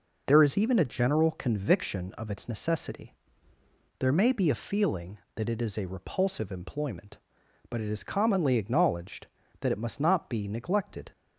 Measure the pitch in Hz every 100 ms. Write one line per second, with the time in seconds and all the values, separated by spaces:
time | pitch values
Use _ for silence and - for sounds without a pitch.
0 | _ _ - 151 147 196 226 240 135 -
1 | 123 151 160 - 127 104 98 190 - 92
2 | 90 - 110 101 - 110 - 160 - -
3 | - _ _ _ _ _ _ _ _ _
4 | 131 151 233 254 175 120 - 202 190 92
5 | 90 101 _ - 110 113 117 107 92 92
6 | - - 190 - 98 90 90 147 147 87
7 | - - _ _ _ _ _ 117 107 107
8 | - 196 226 190 147 123 101 131 170 85
9 | 87 - - _ _ _ 131 107 113 -
10 | 151 185 - 113 101 110 139 196 - 78
11 | - _ _